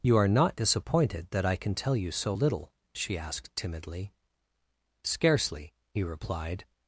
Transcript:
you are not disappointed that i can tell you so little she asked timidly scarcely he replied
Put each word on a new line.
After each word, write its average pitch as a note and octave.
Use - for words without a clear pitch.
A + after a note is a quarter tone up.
you A#2+
are G2+
not B2
disappointed A2
that F#2+
i F#2
can G2
tell C3+
you F#2
so -
little G2
she -
asked D#2+
timidly E2+
scarcely B2
he G2+
replied E2